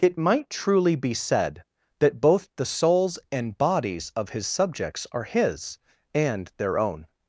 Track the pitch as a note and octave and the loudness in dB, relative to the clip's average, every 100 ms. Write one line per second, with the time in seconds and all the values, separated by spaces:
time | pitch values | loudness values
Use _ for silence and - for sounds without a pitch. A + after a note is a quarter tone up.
0 | F3+ F3+ E3 C4 D4 - - G3 F3+ D#3 | 2 2 2 2 -2 -6 2 4 4 0
1 | C3 A2+ - A#2+ D#2+ D2 _ _ _ _ | -2 -4 0 0 0 -6 _ _ _ _
2 | D3 A#2+ C#3+ F#3+ - - B2+ - E3 F3+ | 2 4 4 4 0 -6 -6 0 2 4
3 | F#3 E3+ _ C3+ A#2 G#2 D3+ F#3 A2+ E2+ | 2 -4 _ -4 -4 0 0 2 -2 -6
4 | - - G2+ A2+ G2 - F#3+ C#3+ E2 - | -6 -6 -6 -6 -6 -2 -2 -2 -8 -8
5 | - B2 A2 A3+ E3+ D2+ - - _ _ | -10 -8 -4 0 0 -2 -12 -16 _ _
6 | _ D3 D3+ G#2 F2+ _ G2+ F2 G#2+ D#2+ | _ -2 0 -2 -8 _ -2 0 -2 -4
7 | D#2+ _ | -14 _